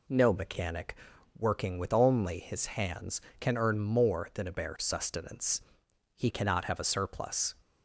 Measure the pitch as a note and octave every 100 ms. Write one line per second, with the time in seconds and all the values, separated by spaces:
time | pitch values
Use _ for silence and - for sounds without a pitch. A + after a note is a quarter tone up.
0 | _ C3 A#2+ F#2+ F2 - F2 E2 - -
1 | - - _ - A2 G#2 G2 A2 - A2+
2 | B2+ B2+ F2+ E2+ - G2 - - F#2+ F2
3 | F#2 - - - - A#2+ A2+ G#2+ G#2 A#2
4 | A#2+ E2+ F2+ - F2+ - D#2+ D2+ - F2
5 | - F2 - - - - - _ _ _
6 | _ _ A#2+ - G2+ F2+ - F#2 D#2+ -
7 | G2 - - - - - _ _